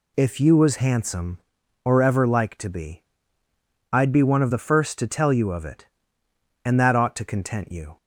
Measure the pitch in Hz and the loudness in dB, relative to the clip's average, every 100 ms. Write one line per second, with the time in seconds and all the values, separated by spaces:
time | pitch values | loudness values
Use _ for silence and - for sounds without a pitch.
0 | _ - 135 - 147 160 156 - 131 120 | _ -2 -2 2 4 6 4 2 0 0
1 | - 90 87 90 _ _ _ _ 127 127 | -4 -8 -8 -10 _ _ _ _ 0 2
2 | 131 131 123 117 107 - 104 90 78 85 | 4 2 2 0 -2 -8 -10 -10 -12 -16
3 | _ _ _ _ _ _ _ _ _ 127 | _ _ _ _ _ _ _ _ _ 0
4 | 135 143 135 139 131 120 - 156 147 - | 2 2 2 2 0 -2 0 0 0 -6
5 | 113 - 151 127 104 87 78 - _ _ | -6 -2 0 0 0 -4 -10 -16 _ _
6 | _ _ _ _ _ _ 123 127 127 120 | _ _ _ _ _ _ -2 2 4 2
7 | 117 - 113 104 90 107 90 87 76 78 | -2 -6 -8 -8 -6 -10 -8 -12 -14 -16